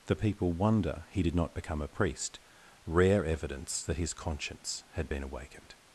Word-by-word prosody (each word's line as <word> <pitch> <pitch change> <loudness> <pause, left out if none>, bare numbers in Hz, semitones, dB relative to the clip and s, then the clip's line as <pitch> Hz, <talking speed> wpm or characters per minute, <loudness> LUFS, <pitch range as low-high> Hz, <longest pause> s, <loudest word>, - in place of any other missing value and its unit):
The - - +4
people 95 -4 +1
wonder 105 -1 +2
he 95 - 0
did 85 -1 +1
not 85 -4 +1
become 75 -1 -5
a 75 - -5
priest, - - -1 0.5
rare 90 +3 +6
evidence 80 -4 -2
that - - -2
his 85 -3 -1
conscience 80 -4 -5
had - - -5
been 70 - -4
awakened. 65 - -12
85 Hz, 170 wpm, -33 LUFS, 80-95 Hz, 0.5 s, rare